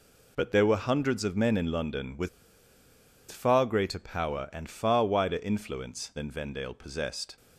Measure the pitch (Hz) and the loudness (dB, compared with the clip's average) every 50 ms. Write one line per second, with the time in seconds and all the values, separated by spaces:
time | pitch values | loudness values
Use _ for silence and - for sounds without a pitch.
0 | _ _ _ _ - _ _ - 82 - - 104 104 107 110 101 - 120 131 147 | _ _ _ _ -20 _ _ -6 -4 2 4 6 6 6 4 2 2 0 0 2
1 | 139 135 127 98 104 101 87 104 113 117 110 95 87 82 82 82 80 78 69 69 | 2 0 0 0 -2 -2 2 2 4 4 4 2 2 0 0 0 -2 -2 -4 -4
2 | 65 65 67 71 90 90 - _ _ _ _ _ _ _ _ _ _ _ _ _ | -6 -6 -4 -6 -6 -6 -6 _ _ _ _ _ _ _ _ _ _ _ _ _
3 | _ _ _ _ _ - - - - 123 127 131 131 113 107 104 98 90 - 92 | _ _ _ _ _ -20 -18 -2 4 4 6 6 4 4 2 2 2 0 -4 -10
4 | - - - 87 82 78 73 69 67 - - 82 80 - - - - 110 117 120 | -10 -8 -4 -4 -2 -2 -2 -4 -6 -6 -8 -10 -10 -10 -8 -2 2 2 4 4
5 | 113 98 101 101 95 90 85 - - 98 104 104 - - 76 64 64 64 62 - | 4 4 4 2 2 2 0 -2 0 0 -2 -2 -2 -6 -8 -8 -8 -10 -10 -12
6 | - - _ 73 73 73 - 78 73 71 67 65 65 64 62 _ - 71 67 80 | -12 -10 _ -8 -8 -6 -6 -8 -8 -6 -6 -6 -8 -8 -10 _ -14 -10 -6 -4
7 | 76 60 - - - - - _ _ _ _ | -4 -4 -4 -8 -10 -12 -14 _ _ _ _